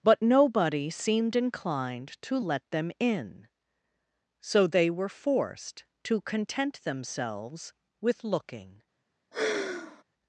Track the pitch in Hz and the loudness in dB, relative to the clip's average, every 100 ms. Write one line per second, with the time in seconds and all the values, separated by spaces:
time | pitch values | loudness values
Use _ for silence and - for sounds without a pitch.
0 | 220 220 226 262 285 220 160 151 147 - | 6 6 6 6 6 4 2 0 -4 -4
1 | - 226 226 240 247 - 185 143 127 123 | 0 0 2 0 -2 -4 -4 -2 -4 -6
2 | 139 - - 262 175 139 _ 160 170 - | -10 -16 -4 -4 0 -4 _ -4 -4 -2
3 | 240 202 104 - - _ _ _ _ _ | 0 0 -6 -14 -20 _ _ _ _ _
4 | _ _ _ _ - 208 180 185 170 170 | _ _ _ _ 0 4 4 4 2 0
5 | 196 - 285 262 107 - - - _ _ | -6 -4 0 0 0 -8 -16 -18 _ _
6 | - 220 - 220 214 - 277 - 165 135 | -2 -2 -2 -4 -4 -4 -4 -4 -6 -6
7 | 123 - 120 104 117 160 - _ _ _ | -6 -6 -6 -6 -10 -12 -16 _ _ _
8 | 226 233 226 175 - 117 95 101 _ _ | -2 -2 -2 -4 -4 -16 -16 -20 _ _
9 | _ _ _ 427 440 415 381 359 320 302 | _ _ _ -4 -2 -2 -6 -10 -12 -20
10 | _ _ | _ _